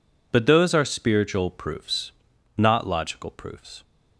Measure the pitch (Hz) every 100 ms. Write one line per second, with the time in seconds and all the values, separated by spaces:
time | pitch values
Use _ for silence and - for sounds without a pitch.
0 | _ _ _ 123 117 156 175 165 135 -
1 | 120 107 101 98 90 - 76 76 - -
2 | - _ _ _ _ - 110 113 - 82
3 | 80 - - - - - - - _ _
4 | _